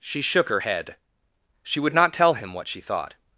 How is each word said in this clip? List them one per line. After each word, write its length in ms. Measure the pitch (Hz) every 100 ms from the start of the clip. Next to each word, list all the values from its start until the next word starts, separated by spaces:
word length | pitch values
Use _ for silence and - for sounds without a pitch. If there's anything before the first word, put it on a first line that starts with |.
She 180 | - 147
shook 280 | 139 185 -
her 120 | 101
head. 360 | 110 90 80 - _ _ _ _ _ _
She 160 | - 151
would 120 | 147
not 200 | 160 170
tell 220 | 170 170
him 200 | 131 98
what 140 | 90 -
she 120 | 95
thought. 340 | - 92 73 - _